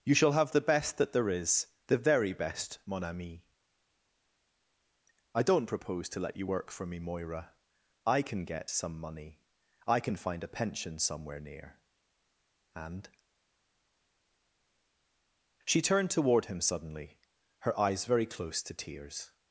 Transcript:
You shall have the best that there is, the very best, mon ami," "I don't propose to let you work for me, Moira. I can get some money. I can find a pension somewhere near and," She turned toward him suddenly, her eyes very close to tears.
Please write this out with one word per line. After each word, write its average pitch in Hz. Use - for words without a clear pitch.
You 143
shall 147
have 147
the 147
best 147
that -
there 120
is, 90
the 135
very 120
best, -
mon 95
ami," 85
"I 117
don't 151
propose 90
to -
let 90
you 95
work 92
for 92
me, 87
Moira. 85
I 135
can 98
get -
some 82
money. 78
I 117
can 113
find 85
a -
pension 90
somewhere 76
near 73
and," 82
She -
turned 196
toward 123
him 90
suddenly, 76
her 117
eyes 98
very 117
close 82
to -
tears. -